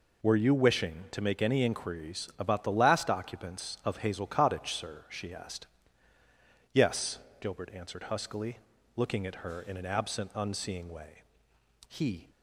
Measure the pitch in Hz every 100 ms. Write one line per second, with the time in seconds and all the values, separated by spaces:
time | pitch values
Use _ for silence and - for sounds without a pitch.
0 | _ _ 110 110 117 139 127 - 87 80
1 | 92 - 104 101 110 135 123 110 95 85
2 | 78 90 - - 98 104 110 101 123 165
3 | - 92 92 - 87 92 - - 110 -
4 | 110 98 98 - 143 80 - - 85 76
5 | - - 87 87 85 - - _ _ _
6 | _ _ _ _ _ _ _ 131 95 -
7 | - - - - 104 92 90 92 85 -
8 | - 107 - 104 110 117 _ _ _ -
9 | 120 110 92 - 90 85 95 92 90 104
10 | 110 - 95 107 104 98 - 92 85 82
11 | 76 78 _ _ _ _ _ _ - -
12 | 147 87 - _